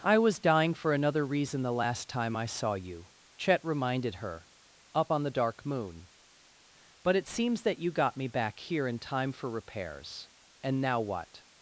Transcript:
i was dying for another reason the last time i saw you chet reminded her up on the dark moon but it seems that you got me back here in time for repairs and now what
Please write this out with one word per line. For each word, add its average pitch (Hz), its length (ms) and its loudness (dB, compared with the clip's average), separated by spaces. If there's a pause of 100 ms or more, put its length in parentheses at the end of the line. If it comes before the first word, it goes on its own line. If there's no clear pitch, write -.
i 208 140 6
was 226 220 4
dying 160 340 6
for 160 200 2
another 147 340 4
reason 143 340 0
the 127 100 0
last 120 380 0
time 117 260 -2
i 113 120 -2
saw 110 260 -2
you 90 340 -8 (300)
chet - 260 2
reminded 127 520 0
her 90 340 -8 (460)
up 160 180 2
on 147 140 2
the 143 60 0
dark 120 360 -2
moon 98 400 -6 (960)
but 185 140 2
it 196 100 0
seems 233 360 0
that 196 160 0
you 165 120 0
got 151 260 0
me 131 120 -4
back 113 320 -2
here 151 260 -2
in 120 140 -4
time 135 320 -4
for 127 180 -6
repairs 92 760 -10 (340)
and 135 180 0
now 131 200 2
what 95 420 -6 (200)